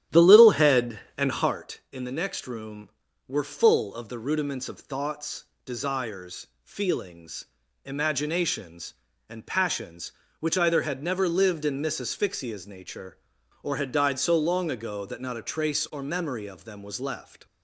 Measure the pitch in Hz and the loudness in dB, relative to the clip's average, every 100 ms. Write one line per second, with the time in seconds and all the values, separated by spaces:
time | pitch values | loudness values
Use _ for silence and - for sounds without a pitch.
0 | _ 165 170 214 202 135 151 127 120 110 | _ 6 10 12 12 10 6 6 2 -8
1 | - - 139 - 147 92 - - _ 135 | -14 -2 -2 2 0 0 -8 -18 _ -10
2 | 123 139 185 - 131 113 110 104 101 _ | -6 -6 -6 -8 -8 -8 -8 -12 -16 _
3 | _ _ - 139 135 - 226 151 104 117 | _ _ -4 -4 -4 4 6 6 2 -8
4 | 110 120 117 151 143 135 120 98 _ 135 | -8 -6 -2 -2 -2 -6 -8 -12 _ -4
5 | 143 151 - - _ _ - 120 139 135 | -4 -6 -10 -12 _ _ -10 -6 -2 -2
6 | 120 98 90 - - _ _ - 196 139 | -4 -8 -12 -14 -18 _ _ -4 0 0
7 | 95 85 80 - - _ _ _ 139 143 | -4 -14 -14 -16 -16 _ _ _ -10 -4
8 | 156 143 147 170 175 - 87 85 - _ | -2 -2 -2 0 -2 -4 -10 -14 -16 _
9 | _ _ _ 113 - 190 180 - 95 87 | _ _ _ -14 -4 -2 0 -4 -8 -12
10 | - _ _ _ 160 185 170 165 135 135 | -14 _ _ _ -2 2 2 2 0 -6
11 | 156 185 185 170 190 165 147 135 151 - | -4 -2 0 2 2 2 -2 -2 -4 -4
12 | 120 - 202 - 127 104 101 95 92 104 | -6 -2 -4 -2 -6 -8 -10 -14 -12 -12
13 | 92 - _ _ _ _ 147 135 135 143 | -14 -16 _ _ _ _ -6 -4 -2 2
14 | 143 165 - 170 156 180 175 120 110 104 | 2 0 2 2 2 0 -2 -4 -4 -6
15 | 101 123 127 117 - - 156 139 - 147 | -6 -6 -6 -6 -6 -2 -2 -2 -4 -6
16 | 139 175 165 120 101 95 113 104 101 104 | -6 -4 -4 -4 -6 -10 -12 -12 -10 -6
17 | 135 110 - - - _ | -6 -8 -12 -20 -20 _